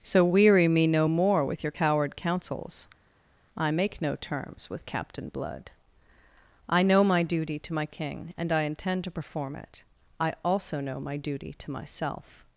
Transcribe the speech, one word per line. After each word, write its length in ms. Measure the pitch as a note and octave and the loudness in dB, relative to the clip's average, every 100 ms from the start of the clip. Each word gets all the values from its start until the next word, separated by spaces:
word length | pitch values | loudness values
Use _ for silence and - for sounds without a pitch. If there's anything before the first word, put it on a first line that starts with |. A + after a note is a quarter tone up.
So 220 | - F#3+ | 4 4
weary 420 | F3 F#3+ G#3 G3 E3+ | 6 6 8 8 6
me 200 | E3 D#3+ | 6 4
no 200 | D#3+ D#3 | 4 4
more 380 | E3 F#3+ F#3+ | 4 4 2
with 180 | C3+ - | 0 -2
your 100 | D3+ | -6
coward 460 | - D#3 D3+ D3 - | -2 0 2 0 -4
counsels. 720 | E3+ F3+ - - - - - - _ _ _ _ _ - | -2 -2 -4 -8 -6 -10 -10 -18 _ _ _ _ _ -4
I 140 | D#3 | 0
make 320 | D#3 G3+ - | 0 -2 -2
no 120 | D3+ | -4
terms 540 | C3+ - C#3+ - - - | -4 -6 -8 -8 -10 -8
with 160 | - | -8
Captain 440 | - A2+ - - - | -6 -8 -6 -10 -8
Blood. 420 | - D#2+ C#2 - _ _ _ _ _ _ _ _ _ - | -8 -8 -10 -14 _ _ _ _ _ _ _ _ _ -2
I 140 | F3 | 2
know 200 | F#3+ F#3+ | 4 6
my 200 | G3+ F3 | 6 2
duty 360 | E3 E3 D#3 D3+ | 0 -2 -2 -8
to 120 | - | -6
my 140 | D#3+ D3+ | -6 -6
King, 480 | - D3 D3 D#3+ - | -8 -10 -8 -12 -8
and 160 | E3 | -2
I 100 | D#3+ | 0
intend 420 | D3+ D#3 F#3+ F#3 | -2 -4 -4 -4
to 60 | F3 | -4
perform 460 | E3+ - D#3+ C3+ D3 | -8 -8 -6 -6 -10
it. 260 | - - _ _ _ _ | -14 -18 _ _ _ _
I 140 | D#3+ - | -4 -2
also 340 | F3 G3 - D3 | -2 0 -2 -4
know 220 | C#3 C3+ | -4 -6
my 160 | C#3+ C#3+ | -6 -6
duty 380 | C#3+ C#3 - D3 | -6 -6 -8 -12
to 140 | - | -8
myself. 760 | C3+ - - D3 - - - _ | -8 -8 -6 -6 -6 -14 -20 _